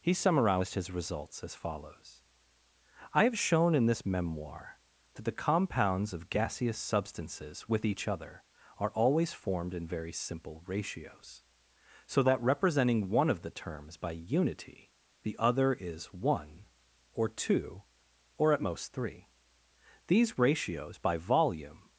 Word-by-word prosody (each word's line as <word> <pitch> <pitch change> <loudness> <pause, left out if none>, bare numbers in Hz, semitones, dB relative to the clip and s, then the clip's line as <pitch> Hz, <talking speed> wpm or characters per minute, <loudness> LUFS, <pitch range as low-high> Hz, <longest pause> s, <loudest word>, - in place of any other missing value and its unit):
He 175 +2 +3
summarized 110 - +3
his 95 -2 -3
results 90 -2 -6
as - - -8
follows: - - -11 0.9
"I - - +7
have 235 -2 +2
shown 170 -3 +5
in 125 -5 +5
this 115 -1 +2
memoir 85 -6 -5 0.3
that - - -14
the - - -3
compounds 105 - +2
of 85 -1 -10
gaseous 115 +2 -1
substances 90 -6 -4
with 110 -1 +1
each 105 -3 -1
other - - -6 0.3
are - - -2
always 140 +9 +3
formed 90 -2 -4
in 85 -1 -5
very 80 -1 -6
simple 80 -1 -7
ratios, 100 +2 -8 0.6
so 135 - +3
that 130 -1 +4
representing 125 - +3
one - - +4
of - - +1
the - - -7
terms 75 +1 -11
by 85 +1 -5
unity, 80 +1 -3 0.3
the 110 - -5
other 130 +3 +4
is 85 -6 -9
one, 75 +7 -2 0.4
or 115 -1 0
two, 100 -2 -1 0.5
or 155 0 +5
at - - 0
most 85 -5 -4
three. - - -6 0.8
These 220 - +4
ratios 135 +5 +1
by 85 - 0
volume 80 -2 +1
100 Hz, 140 wpm, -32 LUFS, 85-130 Hz, 0.9 s, I